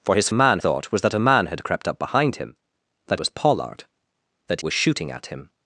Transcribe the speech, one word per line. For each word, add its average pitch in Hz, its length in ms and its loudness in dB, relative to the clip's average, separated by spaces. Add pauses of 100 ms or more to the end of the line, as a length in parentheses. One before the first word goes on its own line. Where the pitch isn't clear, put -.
For 98 120 2
his 98 200 2
man 120 280 4
thought 73 300 0
was 98 100 0
that 107 120 2
a 107 60 0
man 117 280 4
had - 160 -8
crept - 240 -4
up 76 120 -4
behind 135 380 0
him, 62 180 -10 (520)
that 87 140 -2
was 78 120 -4
Pollard, 73 540 -2 (640)
that 87 140 -2
was 78 120 -4
shooting 85 380 0
at 64 160 -12
him. 69 220 -12 (160)